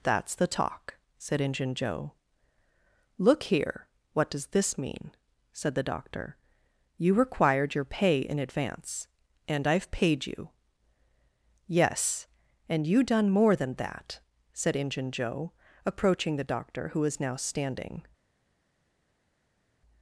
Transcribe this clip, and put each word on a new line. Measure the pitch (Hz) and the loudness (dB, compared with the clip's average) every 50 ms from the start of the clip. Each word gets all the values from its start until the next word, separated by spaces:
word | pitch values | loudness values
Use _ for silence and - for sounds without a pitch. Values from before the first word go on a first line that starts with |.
| _ | _
"That's | 131 113 101 - - - | 2 2 2 0 -4 -2
the | - 180 | 0 0
talk!" | 175 - - - - - - _ - - _ _ _ _ _ | 0 2 0 0 -2 -2 -8 _ -18 -18 _ _ _ _ _
said | - - 151 139 | -6 -4 -2 0
Injun | 139 139 131 - 143 131 127 | 0 -2 -2 -2 -2 -4 -2
Joe. | - 131 113 82 - 143 147 _ _ _ _ _ _ _ _ _ _ _ _ _ _ _ _ _ _ _ _ _ | -2 -2 -2 -2 -4 -6 -10 _ _ _ _ _ _ _ _ _ _ _ _ _ _ _ _ _ _ _ _ _
"Look | - 185 226 302 262 - | 4 6 6 6 6 4
here, | - 202 147 - - - - - _ _ _ _ _ _ | 0 2 2 2 -2 -4 -8 -16 _ _ _ _ _ _
what | 156 151 - | 0 0 0
does | - 143 - | -2 -8 -8
this | - - 196 202 - - | 0 0 0 2 2 -2
mean?" | - 170 - - - - 151 - _ _ _ _ _ _ _ | -4 -6 -6 -8 -10 -14 -18 -20 _ _ _ _ _ _ _
said | _ - - 156 131 | _ -4 -4 -2 -2
the | 135 135 | -2 -2
doctor. | - 82 80 - - - - - - - _ _ _ _ _ _ _ _ _ _ _ _ | -2 -6 -6 -8 -10 -10 -10 -10 -10 -14 _ _ _ _ _ _ _ _ _ _ _ _
"You | - 170 175 190 | 0 2 4 4
required | 220 262 254 - - 170 139 135 135 143 143 - | 4 2 0 2 4 4 4 4 2 0 0 -2
your | 143 139 | -4 -4
pay | - - - 202 185 156 135 | -4 -2 2 2 4 4 2
in | 131 - 147 147 | 0 -2 -4 -4
advance, | 135 127 - 151 139 107 - - - - - - - _ _ _ _ _ _ _ _ - | -4 -4 -4 -4 -4 -4 -6 -10 -12 -10 -10 -10 -12 _ _ _ _ _ _ _ _ -4
and | 156 143 139 | -4 0 2
I've | 147 160 190 - - | 2 2 2 0 -4
paid | - - 202 170 151 131 - | -2 2 2 2 2 2 -2
you." | - - - - 160 _ _ _ _ _ _ _ _ _ _ _ _ _ _ _ _ _ _ _ _ _ _ _ | -8 -8 -10 -12 -16 _ _ _ _ _ _ _ _ _ _ _ _ _ _ _ _ _ _ _ _ _ _ _
"Yes, | - 160 175 160 - - - - - - - - _ _ _ _ _ _ _ _ - | 0 4 4 4 4 2 -2 -2 -2 -4 -6 -10 _ _ _ _ _ _ _ _ -2
and | 165 156 151 | -2 0 2
you | 156 190 262 262 | 2 2 2 4
done | - 233 220 214 202 | 4 2 2 4 4
more | 190 202 226 220 190 | 4 6 6 6 6
than | - 139 131 127 | 4 2 -4 -4
that," | - 120 - - - - - - - _ _ _ _ _ _ _ | -6 -6 -8 -8 -12 -14 -14 -16 -16 _ _ _ _ _ _ _
said | - - 170 151 | -2 -2 0 0
Injun | 139 143 139 - 143 131 131 | 0 -2 -2 -4 -4 -6 -6
Joe, | 127 - 123 113 127 131 156 175 _ _ _ - _ - _ | -4 -4 -4 -4 -4 -6 -8 -8 _ _ _ -20 _ -6 _
approaching | 196 - - - 190 180 - - 165 151 | -6 -4 2 2 2 2 2 0 -2 -2
the | 139 135 - | -2 -2 -2
doctor, | 131 113 110 - - - 147 165 | -4 -4 -4 -8 -8 -6 -6 -4
who | - 160 | -2 0
was | 151 151 143 - | 0 0 0 -2
now | 135 127 123 | -4 -4 -4
standing. | 131 - - - 151 143 135 123 - - - - 165 - - _ _ _ _ _ _ _ _ _ _ _ _ _ _ _ _ _ _ _ _ _ _ _ _ _ _ _ _ _ _ _ _ _ _ _ _ _ _ | -4 -6 -6 -4 -4 -4 -4 -4 -6 -8 -10 -12 -14 -14 -16 _ _ _ _ _ _ _ _ _ _ _ _ _ _ _ _ _ _ _ _ _ _ _ _ _ _ _ _ _ _ _ _ _ _ _ _ _ _